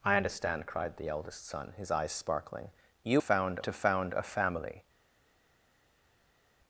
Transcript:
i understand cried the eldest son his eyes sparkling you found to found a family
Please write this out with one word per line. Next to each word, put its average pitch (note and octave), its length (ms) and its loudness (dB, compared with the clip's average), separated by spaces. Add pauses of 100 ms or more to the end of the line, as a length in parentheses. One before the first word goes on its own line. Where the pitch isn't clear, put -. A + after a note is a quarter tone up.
i G2+ 120 6
understand F2 500 0
cried E2+ 320 -4
the D#2 120 -4
eldest D#2 380 -6
son - 320 -8
his F#2+ 140 -8
eyes D#2 220 2
sparkling - 580 -4 (320)
you B2+ 180 4
found F#2+ 460 4
to - 80 -2
found F#2+ 420 2
a - 100 0
family F2+ 600 -2 (1900)